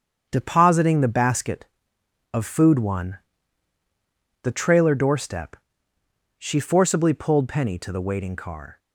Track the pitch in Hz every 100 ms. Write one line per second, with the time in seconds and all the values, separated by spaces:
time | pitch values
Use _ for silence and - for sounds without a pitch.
0 | _ _ _ 131 - 170 175 165 165 156
1 | 127 120 123 123 - 82 - _ _ _
2 | _ _ _ 117 104 - 160 139 104 95
3 | 90 95 _ _ _ _ _ _ _ _
4 | _ _ _ _ 127 - - 170 165 135
5 | 139 143 - 90 78 - _ _ _ _
6 | _ _ _ _ - 147 - 175 185 170
7 | 165 143 - 147 131 156 120 90 - 92
8 | 92 98 92 92 - 78 71 - _